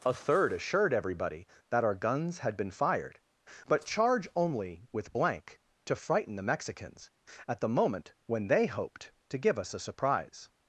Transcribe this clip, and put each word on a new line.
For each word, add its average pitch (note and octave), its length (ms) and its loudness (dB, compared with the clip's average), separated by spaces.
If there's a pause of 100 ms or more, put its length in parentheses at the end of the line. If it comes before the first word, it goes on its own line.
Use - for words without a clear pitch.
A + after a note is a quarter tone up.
A B2+ 100 2
third D3+ 380 2
assured F3 420 2
everybody F2+ 520 -2 (240)
that A#2 140 4
our G#2+ 100 4
guns C#3 460 -2
had G#2+ 180 -2
been G2 140 -2
fired, B2 480 -2 (460)
but D3+ 200 2
charge A3+ 500 2
only G#2+ 480 -2 (100)
with G#2+ 220 -6
blank, A#2+ 480 -2 (240)
to C#3 100 0
frighten D#3 400 -2
the G2 80 -4
Mexicans, - 680 -4 (360)
at A#2+ 140 -4
the A2+ 80 2
moment A#2+ 440 0 (140)
when G#2+ 220 -2
they G#3 180 6
hoped - 460 -8 (160)
to C3+ 100 -6
give C#3+ 200 2
us F#2 140 -6
a G2 60 -8
surprise. G#2+ 680 -2 (200)